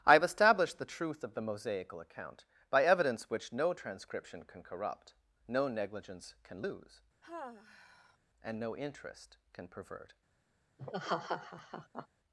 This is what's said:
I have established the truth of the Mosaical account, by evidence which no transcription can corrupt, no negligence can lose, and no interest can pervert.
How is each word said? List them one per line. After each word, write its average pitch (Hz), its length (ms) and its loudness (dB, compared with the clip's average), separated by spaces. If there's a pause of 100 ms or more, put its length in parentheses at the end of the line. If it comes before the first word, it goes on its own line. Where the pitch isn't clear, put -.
I 147 100 12
have 156 100 10
established 190 560 4
the - 60 -4
truth - 380 -6
of 113 120 -8
the 113 100 -4
Mosaical 104 560 -4
account, - 440 -12 (260)
by 135 120 8
evidence 160 460 4
which - 240 -4
no 156 200 2
transcription 95 680 -10
can 87 200 -18
corrupt, - 500 -8 (340)
no 131 200 0
negligence 101 760 -6
can 92 200 -10
lose, - 420 -10 (1400)
and 110 180 -8
no 117 160 -6
interest - 600 -12 (160)
can 90 140 -14
pervert. - 480 -14 (2250)